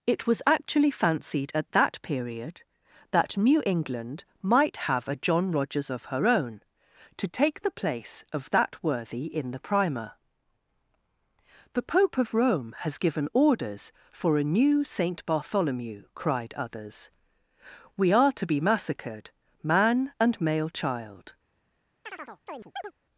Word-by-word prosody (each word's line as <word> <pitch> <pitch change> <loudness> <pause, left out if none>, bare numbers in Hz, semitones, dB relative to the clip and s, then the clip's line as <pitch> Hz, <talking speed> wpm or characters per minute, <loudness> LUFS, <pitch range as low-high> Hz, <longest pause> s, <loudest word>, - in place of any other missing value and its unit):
It 240 - +1
was 235 -1 +2
actually 295 -1 +4
fancied 155 - -1
at 155 0 -2
that - - +3
period 125 - -6 0.5
that - - +2
New 265 +10 +5
England 145 -6 -3 0.2
might 245 - +3
have 130 -2 -1
a 140 - -1
John 170 +6 +1
Rogers 140 -2 -2
of 125 - -7
her 135 +6 -2
own 140 - +2 0.6
to 195 - -2
take 290 - 0
the 405 -2 -3
place - - -5
of - - -6
that - - +2
worthy 125 -3 -3
in 155 -6 -5
the 130 - -8
Primer. 150 - -1 1.6
"The 245 - -1
pope 375 -4 +2
of 250 -3 0
Rome 220 - +1
has 155 0 -5
given 155 -4 0
orders 245 - +2 0.2
for 160 -4 +1
a 145 - +2
new 275 - +3
Saint 175 -8 -3
Bartholomew," 145 - -2
cried 125 -8 -3
others. 110 -3 -9 0.9
"We 190 -1 +4
are 265 +5 +7
to 195 - -4
be 155 -5 0
massacred, 155 - -2 0.3
man 225 - +3
and 225 -1 +3
male 155 -1 0
child." 115 - -6
160 Hz, 130 wpm, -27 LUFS, -, 1.6 s, are